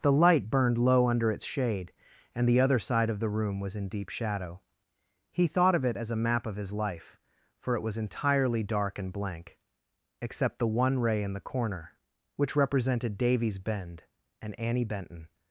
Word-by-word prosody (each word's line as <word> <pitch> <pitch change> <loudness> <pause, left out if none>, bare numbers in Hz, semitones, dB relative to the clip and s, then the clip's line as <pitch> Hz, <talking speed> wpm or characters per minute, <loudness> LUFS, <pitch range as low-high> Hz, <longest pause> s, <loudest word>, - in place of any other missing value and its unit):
The 145 - +4
light 150 - +6
burned 125 -2 +3
low 125 0 +5
under 120 -2 +2
its 105 - -5
shade, 105 -10 -2 0.4
and 120 0 +1
the 120 +1 +5
other 130 -1 +4
side 115 0 +1
of 105 -2 -2
the 110 - -1
room 105 -2 -2
was 100 0 -5
in 100 -2 -4
deep 100 0 -6
shadow. 100 -5 -4 0.7
He 180 -1 +2
thought 180 +3 +4
of 135 - 0
it 120 - +1
as 115 -1 -4
a 115 -1 -1
map 115 0 0
of 105 - -5
his 100 -1 -5
life; 105 -5 -5 0.4
for 125 - -2
it 110 - -4
was 110 0 -3
entirely 125 +1 +1
dark 100 -1 -2
and 95 -2 -6
blank, 95 -5 -7 0.6
except - - -2
the 115 - +1
one 125 +4 +2
ray 115 -3 +1
in 100 -1 -4
the 100 - -9
corner, 100 -10 -5 0.4
which 145 -1 -1
represented 130 -5 +1
Davy's 115 -3 +1
Bend 95 -4 -6 0.4
and 110 +1 -9
Annie 120 +1 0
Benton. 90 -6 -8
115 Hz, 190 wpm, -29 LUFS, 100-125 Hz, 0.7 s, light